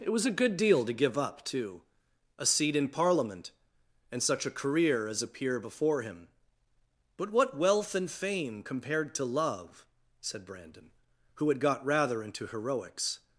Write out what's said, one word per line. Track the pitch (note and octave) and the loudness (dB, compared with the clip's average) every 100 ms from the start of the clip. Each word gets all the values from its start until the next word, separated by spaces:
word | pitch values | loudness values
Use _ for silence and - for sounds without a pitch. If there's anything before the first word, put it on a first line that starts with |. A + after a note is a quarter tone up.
It | F3 | 0
was | A3+ | 2
a | B3 | 2
good | F#3 B3 F3+ | 2 2 4
deal | G#3+ D#3 | 6 6
to | A2+ | 4
give | A#2+ C#3 | 2 2
up, | C#3 B2 - | 2 -2 -6
too | - C3+ G#2+ F2 _ _ _ _ _ - | -6 -4 -4 -8 _ _ _ _ _ -2
a | |
seat | C#3+ - D3+ | 0 2 2
in | D3 C#3 | 2 0
parliament, | D#3 F3+ E3+ A2+ F#2 - _ _ _ _ _ _ | 2 4 4 2 -6 -16 _ _ _ _ _ _
and | B2 | -4
such | - C3+ C3+ | 0 0 -2
a | |
career | - C#3 D3+ E3 A#2+ G#2+ | -4 -2 2 4 2 0
as | G#2+ | -4
appear | A#2 - C3 B2 | -6 -4 -2 -2
before | A2 - D3+ C#3+ | -4 -2 0 0
him. | A2 F2 E2+ _ _ _ _ _ _ _ _ - | -4 -12 -18 _ _ _ _ _ _ _ _ -10
But | G3+ | 0
what | A3 C4 | 2 2
wealth | C#3+ F3+ G#3 G3+ | 2 4 4 2
and | F#3+ F#3 | -2 -2
fame | - G3 G3 C#3 G#2+ | -4 -4 -2 -4 -6
compared | - C3+ C#3 D#3 D3 - | -6 -6 -2 -2 -2 -4
to | B2+ | -2
love?" | C3 D#3 G2 E2+ - _ _ _ _ | 0 0 -4 -10 -20 _ _ _ _
said | - G#2+ F#2 | -12 -10 -12
Brandon, | F#2 E2 E2 - _ _ _ _ - | -16 -16 -20 -20 _ _ _ _ -2
who | D3+ | 0
had | C3 | 2
got | C#3+ B2+ C3 | 2 0 0
rather | D3+ C#3+ A#2 | 2 2 0
into | G#2+ - G#2 | -6 -10 -8
heroics. | A2+ A#2 C3 F#2 - - - _ | -6 -4 -4 -6 -6 -6 -6 _